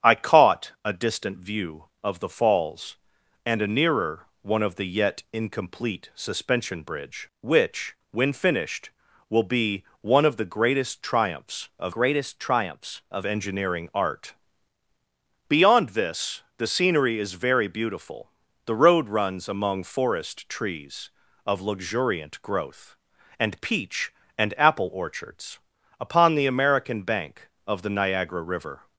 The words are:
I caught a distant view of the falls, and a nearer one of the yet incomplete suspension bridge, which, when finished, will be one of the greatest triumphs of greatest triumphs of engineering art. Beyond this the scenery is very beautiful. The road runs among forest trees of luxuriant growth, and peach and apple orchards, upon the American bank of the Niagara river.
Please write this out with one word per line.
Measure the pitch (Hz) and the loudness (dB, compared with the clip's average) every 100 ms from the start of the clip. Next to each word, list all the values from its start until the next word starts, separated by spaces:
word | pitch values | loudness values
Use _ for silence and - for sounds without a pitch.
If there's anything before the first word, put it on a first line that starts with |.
I | 117 | 6
caught | - - 160 123 87 - _ | 4 6 8 8 4 -6 _
a | 107 | -8
distant | 90 117 - 101 92 | -2 -4 -2 -8 -8
view | 92 107 87 78 - _ | -8 -6 -6 -10 -20 _
of | 104 87 | -6 -6
the | 95 | -10
falls, | - 117 95 78 - - - _ _ _ _ | 0 4 4 0 -8 -16 -16 _ _ _ _
and | 120 113 | -4 -2
a | 104 | 0
nearer | 113 165 131 85 78 - _ | 0 2 0 -2 -6 -18 _
one | 101 107 | -2 0
of | 104 | 0
the | - 95 | -2 -4
yet | 95 101 - - | 0 0 -2 -10
incomplete | 113 110 - 92 - 120 95 - | -8 -6 -6 -10 -6 -6 -6 -12
suspension | - - 98 - 123 - 87 | -12 -8 -8 -2 -2 -2 -10
bridge, | 76 76 69 - - _ | -8 -10 -10 -14 -18 _
which, | 113 151 90 - - - _ | 2 2 2 -4 -12 -14 _
when | 110 139 | -2 -2
finished, | 139 185 120 76 - - _ _ _ _ | 0 0 0 -4 -10 -14 _ _ _ _
will | 110 | 0
be | 95 123 110 98 _ _ | 2 0 0 -4 _ _
one | 104 135 | 4 4
of | 151 110 | 4 0
the | 95 | -6
greatest | 107 117 139 127 - | 0 0 0 -4 -8
triumphs | - 120 104 76 - - - - | -2 0 0 -4 -12 -14 -14 -8
of | 90 | -8
greatest | 107 127 147 135 - | 0 0 0 -4 -10
triumphs | - 123 95 - - - _ | -2 0 0 -8 -16 -16 _
of | 98 | -6
engineering | 98 104 98 95 95 87 82 101 | -4 -4 -4 -4 -2 -4 -4 -2
art. | 87 - - _ _ _ _ _ _ _ _ _ _ _ _ | -2 -4 -16 _ _ _ _ _ _ _ _ _ _ _ _
Beyond | 147 190 240 139 | 6 8 6 4
this | 107 90 80 - - _ _ | -2 -2 -4 -8 -10 _ _
the | 113 | -4
scenery | - 180 160 131 110 | 2 2 4 2 0
is | 101 | -4
very | 90 123 127 101 | -2 0 2 0
beautiful. | 104 113 92 - 57 - _ _ _ - | -2 -4 -6 -10 -16 -16 _ _ _ -6
The | 113 | 6
road | 160 170 120 | 6 6 0
runs | 107 98 92 95 | 0 0 -2 -6
among | 101 101 95 90 | -2 -2 -2 -4
forest | - 127 90 78 - - | -2 -2 -2 -4 -14 -12
trees | - 107 80 71 - - _ _ _ - | -6 -6 -6 -12 -16 -18 _ _ _ -4
of | 98 | -2
luxuriant | 98 98 87 113 127 87 76 - | -2 -6 -4 -2 0 -2 -8 -14
growth, | - 95 71 - - _ _ _ _ - | -4 -4 -4 -12 -20 _ _ _ _ -2
and | 113 - | -2 -2
peach | - 208 95 - - _ _ - | -4 -4 -4 -6 -8 _ _ -4
and | 107 - | -2 4
apple | 151 151 92 | 4 4 -4
orchards, | 92 82 - - - - - _ _ _ _ | -4 -6 -8 -14 -16 -16 -18 _ _ _ _
upon | - 175 170 | 0 6 6
the | 151 139 | 6 2
American | 127 139 139 - 113 | 2 2 2 0 -6
bank | 92 107 78 - - _ - | -2 -2 -4 -14 -20 _ -4
of | 101 | -4
the | 104 | -2
Niagara | 101 98 95 87 87 | 0 2 0 -2 -6
river. | 82 87 76 67 _ | -4 -6 -6 -14 _